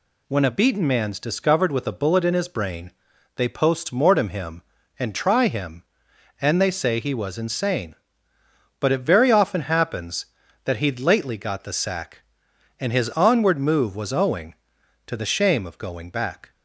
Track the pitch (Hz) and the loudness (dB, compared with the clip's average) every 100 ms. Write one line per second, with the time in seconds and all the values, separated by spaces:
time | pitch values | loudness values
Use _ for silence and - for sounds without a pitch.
0 | _ _ _ 143 139 117 247 208 151 127 | _ _ _ 2 2 4 2 2 0 2
1 | 107 98 117 - - 160 180 135 - 95 | 0 -4 -8 -2 2 4 2 0 -4 -2
2 | 147 180 170 180 170 - 98 85 87 _ | 2 2 2 0 -2 -4 -4 -4 -10 _
3 | _ _ _ - 123 - 156 160 - 123 | _ _ _ -2 -2 2 2 2 -4 2
4 | 160 185 104 98 82 85 _ _ _ _ | 4 4 0 -4 -8 -10 _ _ _ _
5 | 120 98 185 240 233 110 87 82 _ _ | -6 -2 0 2 2 -2 -8 -12 _ _
6 | _ _ _ _ 139 175 190 185 123 117 | _ _ _ _ 0 2 2 2 -2 0
7 | 131 127 98 92 113 - 202 160 82 - | -2 -4 -4 -6 -6 -4 -2 -4 -6 -16
8 | _ _ _ _ _ _ _ _ 135 131 | _ _ _ _ _ _ _ _ 0 0
9 | 127 190 262 214 196 180 143 165 165 92 | 4 4 6 4 4 -2 -2 0 0 -4
10 | 85 - - _ _ _ - 110 147 123 | -8 -10 -12 _ _ _ -4 -2 -2 0
11 | 135 214 139 107 107 98 - - - 87 | 0 0 0 -6 -6 -6 -6 -6 -6 -6
12 | 82 - _ _ _ _ _ _ 131 123 | -8 -18 _ _ _ _ _ _ -2 0
13 | 113 - 196 240 202 156 139 156 113 95 | 0 2 4 4 2 2 2 2 0 -2
14 | 104 139 190 95 80 - _ _ _ _ | -4 0 0 -2 -8 -18 _ _ _ _
15 | - 113 110 - 202 135 90 - 92 85 | -10 -6 -4 0 2 2 -2 -8 -10 -8
16 | 85 117 104 - - _ | -8 -4 -4 -6 -20 _